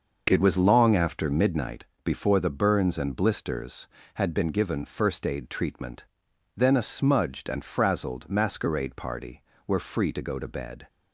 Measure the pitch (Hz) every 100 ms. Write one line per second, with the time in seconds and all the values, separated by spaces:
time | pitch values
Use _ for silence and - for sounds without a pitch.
0 | _ _ - - 95 87 92 120 117 98
1 | 85 - 78 73 101 78 58 57 - _
2 | - 78 104 98 85 71 104 104 92 80
3 | 71 67 101 - - 60 58 - - -
4 | - - 95 80 82 76 95 76 69 -
5 | 107 - 80 71 62 - 82 - 64 57
6 | - _ _ _ _ - 127 131 - -
7 | 139 135 78 67 - 69 - - 104 90
8 | 67 64 - 101 107 - 90 78 67 -
9 | 64 60 62 - _ _ - 95 - -
10 | 87 76 67 69 60 71 58 60 - _
11 | _